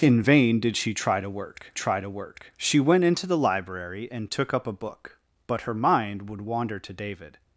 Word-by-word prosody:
In 130 Hz, -7 st, +7 dB
vain 120 Hz, -3 st, +6 dB
did 115 Hz, -3 st, 0 dB
she 110 Hz, -, -1 dB
try 95 Hz, -, 0 dB
to 100 Hz, 0 st, -7 dB
work 100 Hz, 0 st, -12 dB
try 95 Hz, -, -1 dB
to 100 Hz, 0 st, -9 dB
work. 100 Hz, 0 st, -13 dB
She 150 Hz, -, +3 dB
went 170 Hz, +6 st, +5 dB
into 175 Hz, +2 st, +2 dB
the 180 Hz, -2 st, +1 dB
library 95 Hz, -, -2 dB
and 110 Hz, -4 st, -8 dB
took 140 Hz, -1 st, -2 dB
up 130 Hz, -1 st, -1 dB
a -, -, -4 dB
book, 95 Hz, -, -13 dB, 0.3 s
but -, -, -2 dB
her 120 Hz, -, -5 dB
mind 100 Hz, -2 st, +1 dB
would 105 Hz, -1 st, -11 dB
wander 115 Hz, -1 st, -4 dB
to 100 Hz, -, -14 dB
David. 95 Hz, -6 st, -11 dB
110 Hz, 215 wpm, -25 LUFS, 100-125 Hz, 0.3 s, In